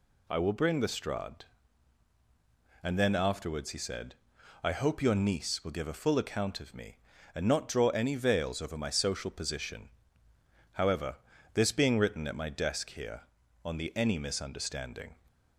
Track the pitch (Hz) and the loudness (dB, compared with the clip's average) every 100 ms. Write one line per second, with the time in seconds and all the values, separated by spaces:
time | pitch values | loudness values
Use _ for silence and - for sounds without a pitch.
0 | _ _ _ 82 92 107 165 160 107 - | _ _ _ 0 0 2 0 2 0 -2
1 | 78 60 50 - - _ _ _ _ _ | -4 -4 -6 -14 -20 _ _ _ _ _
2 | _ _ _ _ _ _ _ _ 87 90 | _ _ _ _ _ _ _ _ -2 2
3 | 101 98 95 98 85 78 71 80 - 62 | 4 4 2 2 -2 -4 -6 -8 -8 -8
4 | 62 - _ _ - - 85 87 139 156 | -10 -16 _ _ -20 -6 -4 0 0 2
5 | 131 101 101 90 - - 82 78 78 78 | 4 4 2 0 -4 -6 -6 -6 -6 -2
6 | 151 143 113 107 98 - - 62 55 - | 2 2 0 -2 -4 -6 -12 -14 -16 -18
7 | _ - - - 98 151 - 123 120 110 | _ -20 -12 0 4 2 2 4 4 4
8 | 123 135 123 98 69 - 73 78 73 - | 0 2 4 4 2 -4 -6 -6 -2 2
9 | 101 95 95 - 80 76 - 57 - _ | 2 0 -4 -6 -6 -4 -8 -10 -16 _
10 | _ _ _ _ _ _ _ - 95 90 | _ _ _ _ _ _ _ 2 2 2
11 | 69 - _ - - - 110 - 135 117 | -2 -8 _ -20 -4 2 2 4 4 6
12 | 104 82 73 69 78 71 78 - - - | 4 2 -6 -4 -6 -2 -2 -2 -10 -10
13 | 58 57 - _ _ _ 85 80 80 110 | -10 -10 -16 _ _ _ -6 -4 -4 0
14 | 117 85 71 - 69 65 - 69 64 57 | 2 0 -2 -6 -8 -8 -6 -6 -8 -10
15 | 50 - _ _ _ | -14 -18 _ _ _